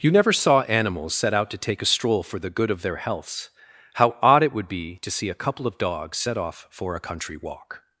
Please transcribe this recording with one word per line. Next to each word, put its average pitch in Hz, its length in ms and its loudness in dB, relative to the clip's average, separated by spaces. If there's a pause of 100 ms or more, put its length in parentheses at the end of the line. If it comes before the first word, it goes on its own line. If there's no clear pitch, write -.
You 151 80 4
never 202 240 6
saw 139 280 4
animals 101 520 0
set 110 180 0
out 104 200 0
to 98 80 -10
take - 240 -4
a - 80 0
stroll 110 320 0
for - 160 -10
the 90 100 -6
good 110 220 -2
of 90 100 -4
their 90 140 -4
healths! - 560 -8 (420)
How 117 260 4
odd 135 220 8
it 151 100 2
would 107 160 -6
be 87 360 -8
to 98 80 -8
see - 180 -6
a 87 60 -6
couple - 320 -6
of 113 100 -4
dogs 80 400 -4
set 117 220 -4
off 85 320 -8
for 92 240 -6
a 82 40 -8
country 82 380 -10
walk!" - 460 -14 (160)